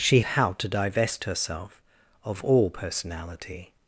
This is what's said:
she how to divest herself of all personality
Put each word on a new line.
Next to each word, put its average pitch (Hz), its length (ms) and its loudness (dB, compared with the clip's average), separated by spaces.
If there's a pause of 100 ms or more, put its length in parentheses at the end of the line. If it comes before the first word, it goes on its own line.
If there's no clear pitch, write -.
she 127 220 6
how 107 300 2
to - 140 -6
divest 101 540 0
herself 87 580 -8 (440)
of 104 200 -8
all 127 280 6
personality 87 1040 -10 (140)